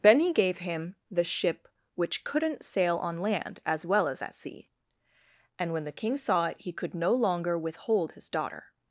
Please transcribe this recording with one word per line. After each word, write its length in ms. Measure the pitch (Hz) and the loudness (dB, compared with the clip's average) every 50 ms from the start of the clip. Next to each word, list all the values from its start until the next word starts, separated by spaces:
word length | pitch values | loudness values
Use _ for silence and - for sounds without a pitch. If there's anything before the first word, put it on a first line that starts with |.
Then 180 | - 208 233 285 | 10 8 8 8
he 140 | 330 359 320 | 6 4 4
gave 260 | 233 190 185 180 - | 4 4 2 0 -2
him 360 | 175 175 170 160 165 175 196 _ _ _ | -6 -6 -6 -6 -6 -8 -10 _ _ _
the 140 | 190 170 175 | 0 0 0
ship 440 | - - - - 170 160 _ _ - _ _ _ _ _ | 0 -2 0 0 0 -2 _ _ -20 _ _ _ _ _
which 280 | - 175 170 - - _ | -2 -2 -2 -2 -6 _
couldn't 400 | - - 302 311 320 302 - - | -2 -2 0 0 0 -2 -4 -6
sail 340 | - - 202 180 175 170 | -2 0 2 2 2 2
on 220 | - - 170 170 165 | 0 -2 -4 -4 -2
land 400 | 185 214 214 165 - - 180 - _ | -2 0 0 -2 -2 -6 -12 -6 _
as 200 | - 160 156 - | -2 -2 -2 0
well 220 | 170 190 208 175 | 2 2 2 2
as 140 | 143 131 - | 2 -2 -4
at 140 | - - - | -6 -8 -8
sea, 340 | - - - - - - _ _ _ _ _ _ _ _ _ _ _ _ _ _ _ _ _ _ - | -8 -10 -10 -10 -12 -20 _ _ _ _ _ _ _ _ _ _ _ _ _ _ _ _ _ _ -4
and 140 | 175 165 165 | -4 -2 -2
when 100 | 160 151 | -4 -4
the 80 | 147 | -6
King 260 | - - - 220 262 | -8 -4 -2 -2 -2
saw 300 | 277 - - 196 175 165 | -2 0 2 2 2 2
it 100 | 165 - - | 0 -4 -6
he 120 | - 185 | -10 -10
could 240 | 170 - - 151 - | -6 -6 -6 -4 -4
no 180 | 165 165 180 233 | 0 2 2 2
longer 440 | 262 233 190 180 175 170 175 170 | 2 2 2 0 0 -2 -2 -2
withhold 560 | 170 160 165 160 - - - 220 202 170 147 - | -2 -2 -6 -6 -6 -2 0 2 2 2 -2 -6
his 160 | - - - | -14 -10 -6
daughter. 420 | - 160 139 90 - 76 - - _ _ _ _ | -4 -4 -4 -4 -8 -12 -16 -20 _ _ _ _